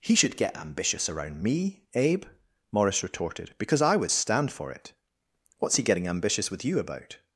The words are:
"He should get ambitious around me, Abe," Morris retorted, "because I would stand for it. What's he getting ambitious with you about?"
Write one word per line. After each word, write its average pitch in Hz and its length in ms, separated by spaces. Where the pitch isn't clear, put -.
"He 226 140
should - 200
get - 220
ambitious 78 500
around 76 380
me, 180 400
Abe," 147 300
Morris 101 320
retorted, 85 540
"because 139 240
I 175 160
would 95 140
stand - 420
for 67 200
it. - 220
What's - 200
he 135 60
getting 90 240
ambitious 87 440
with 95 120
you 160 160
about?" 73 380